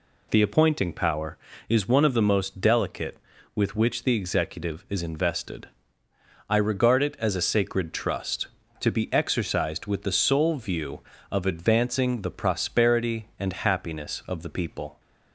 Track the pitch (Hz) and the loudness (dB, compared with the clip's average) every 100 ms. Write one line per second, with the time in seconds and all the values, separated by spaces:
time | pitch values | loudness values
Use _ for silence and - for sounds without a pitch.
0 | _ _ _ 110 104 - 160 151 87 - | _ _ _ 2 4 4 4 2 -2 0
1 | 85 78 78 80 - - - 113 95 131 | -2 0 -4 -8 -20 -20 0 0 4 4
2 | 151 120 104 101 92 92 104 117 92 - | 4 4 4 2 0 0 4 4 2 -4
3 | 80 - _ - - - 98 104 113 - | -8 -8 _ -20 -8 -2 -2 2 0 0
4 | 127 113 92 98 85 - 85 80 _ 101 | -2 0 0 0 0 -4 -6 -8 _ -4
5 | 85 78 87 82 - 57 - _ _ _ | -4 0 -2 -2 -10 -12 -14 _ _ _
6 | _ _ _ - - 107 104 98 117 131 | _ _ _ -20 -2 0 2 2 4 4
7 | 147 - 110 92 - 110 95 95 80 - | 0 -2 -2 -2 0 0 0 -2 -2 -4
8 | 90 71 - - - _ _ _ 117 101 | -4 -4 -6 -8 -8 _ _ _ -2 0
9 | 110 139 - - 101 92 78 80 - 101 | 0 -2 0 -4 -2 -2 -2 -4 -4 -4
10 | 98 - - 139 160 151 101 85 71 69 | -2 -2 0 2 2 0 -2 -4 -4 -8
11 | - - - 98 92 87 87 110 123 - | -14 -20 -4 -2 -2 0 2 2 0 -2
12 | 127 123 92 - 98 85 - - 120 120 | -2 -2 -6 -2 -2 -2 -2 2 4 2
13 | 117 113 107 _ 98 90 107 92 82 78 | 0 -6 -8 _ -4 0 0 0 -2 -6
14 | 73 - - 87 82 - 82 - 73 - | -8 -10 -6 -6 -6 -4 -4 -6 -10 -12
15 | _ _ _ | _ _ _